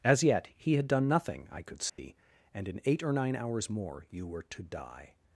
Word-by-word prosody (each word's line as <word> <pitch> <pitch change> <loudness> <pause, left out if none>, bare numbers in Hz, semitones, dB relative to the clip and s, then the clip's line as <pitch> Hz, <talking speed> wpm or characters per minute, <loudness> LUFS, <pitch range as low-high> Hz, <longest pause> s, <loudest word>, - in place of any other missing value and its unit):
As 135 +6 +7
yet 145 -5 +5
he 160 - +2
had 140 -1 +3
done 135 -1 +4
nothing, 170 +3 +1
I - - -10
could - - -12
see, - - -4 0.4
and 100 0 -6
in 95 +2 -7
eight 150 +5 +3
or 145 -3 +1
nine 130 -1 +1
hours 115 -3 -3
more 95 -7 -6
you 90 0 -9
were 85 -1 -8
to - - -12
die. - - -12
130 Hz, 225 wpm, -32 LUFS, 95-140 Hz, 0.4 s, As